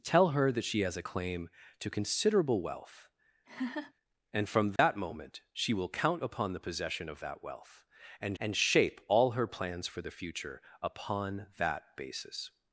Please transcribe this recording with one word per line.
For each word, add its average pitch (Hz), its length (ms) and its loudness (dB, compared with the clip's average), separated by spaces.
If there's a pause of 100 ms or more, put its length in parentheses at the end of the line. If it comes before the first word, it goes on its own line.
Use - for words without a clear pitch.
Tell 175 260 6
her 135 220 4
that 120 120 0
she - 180 0
has 90 160 0
a 87 60 -8
claim 90 480 -4 (300)
to 107 100 -6
considerable 135 720 2
wealth, - 480 -8 (1200)
and 104 140 0
from 104 240 4
that 143 240 4
moment 80 460 -8 (120)
she - 200 0
will 92 140 0
count 165 340 0
upon 113 300 -2
the 90 80 -4
possession 82 480 -4
of 76 120 -10
that 71 220 -8
wealth, - 440 -14 (340)
and 101 180 -4
and 104 180 -4
shape - 540 4
all 120 220 6
her 117 160 0
plans 90 400 -6
for - 140 -8
the 80 100 -8
future 76 500 -10 (220)
upon 101 640 -4 (100)
that 80 400 -2
basis. - 540 -10 (220)